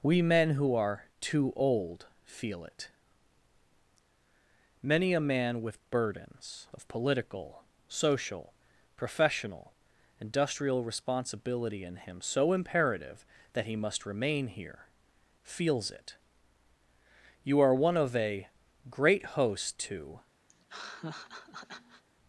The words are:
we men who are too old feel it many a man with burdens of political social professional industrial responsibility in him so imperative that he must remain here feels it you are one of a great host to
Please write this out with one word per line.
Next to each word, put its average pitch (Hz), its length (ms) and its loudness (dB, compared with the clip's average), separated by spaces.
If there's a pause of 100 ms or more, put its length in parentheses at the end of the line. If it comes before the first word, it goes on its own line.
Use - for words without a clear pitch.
we 170 200 6
men 165 280 6
who 139 220 2
are 104 300 2 (160)
too 143 360 2
old 107 520 0 (180)
feel 98 380 -8
it - 260 -14 (1900)
many 165 320 2
a 170 60 4
man 123 420 0
with 110 160 -6 (140)
burdens - 840 -4
of - 140 -20
political 113 760 -4 (260)
social - 640 -2 (440)
professional - 760 -2 (460)
industrial 135 640 0
responsibility 117 1000 -4
in 90 140 -10
him 90 220 -14
so 139 320 2
imperative 147 720 0 (300)
that 110 140 -2
he 113 80 -4
must 104 320 -4
remain 131 400 -2
here 92 400 -14 (560)
feels 147 480 -2
it - 240 -18 (1300)
you 143 160 4
are 135 160 8
one 165 220 4
of 135 180 2
a 104 320 0 (420)
great 151 360 4 (120)
host 117 440 0
to 76 400 -10 (2000)